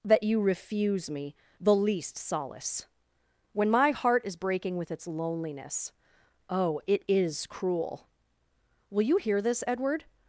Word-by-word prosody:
that 220 Hz, 0 st, +6 dB
you 220 Hz, +1 st, +3 dB
refuse 200 Hz, -1 st, 0 dB
me 145 Hz, 0 st, -7 dB, 0.2 s
the 210 Hz, 0 st, +6 dB
least 200 Hz, -5 st, 0 dB
solace, -, -, -4 dB, 0.7 s
when 210 Hz, +1 st, +2 dB
my 260 Hz, +6 st, +7 dB
heart 245 Hz, -3 st, +3 dB
is 195 Hz, -3 st, -6 dB
breaking 185 Hz, +1 st, -2 dB
with 170 Hz, -1 st, -5 dB
its 165 Hz, -, -8 dB
loneliness! 165 Hz, -4 st, -4 dB, 0.6 s
Oh, 180 Hz, -5 st, +1 dB
it 200 Hz, 0 st, +3 dB
is 185 Hz, -6 st, +2 dB
cruel!" 180 Hz, -3 st, -3 dB, 0.8 s
"Will 205 Hz, +1 st, +3 dB
you 310 Hz, -, +4 dB
hear 205 Hz, -, +1 dB
this, 235 Hz, +2 st, 0 dB
Edward?" 270 Hz, +6 st, -1 dB
200 Hz, 140 wpm, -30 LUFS, 170-220 Hz, 0.8 s, my